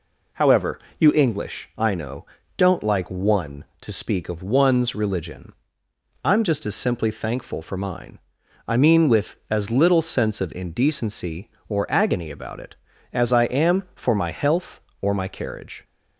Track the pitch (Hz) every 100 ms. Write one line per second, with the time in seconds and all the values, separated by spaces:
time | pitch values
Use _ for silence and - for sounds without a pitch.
0 | _ _ _ - 147 117 87 73 - _
1 | 156 151 131 98 - - - - 110 92
2 | 69 71 - - _ - 180 180 104 101
3 | 90 90 98 104 76 69 - _ - -
4 | - 95 85 85 92 131 135 127 120 107
5 | 104 92 80 65 - _ _ _ _ _
6 | _ _ 131 208 196 151 107 - 123 120
7 | 113 - 110 123 - 78 - 92 98 85
8 | 55 - _ _ _ _ - 117 151 165
9 | 156 110 95 - _ 107 104 123 170 -
10 | - - 110 - 87 90 90 82 139 -
11 | 110 - 87 80 - _ _ 101 - 151
12 | 202 95 80 76 60 50 - - _ _
13 | _ 127 123 120 120 131 170 185 - -
14 | - 107 85 - 143 170 - - _ _
15 | 101 101 92 - 67 53 - - _ _
16 | _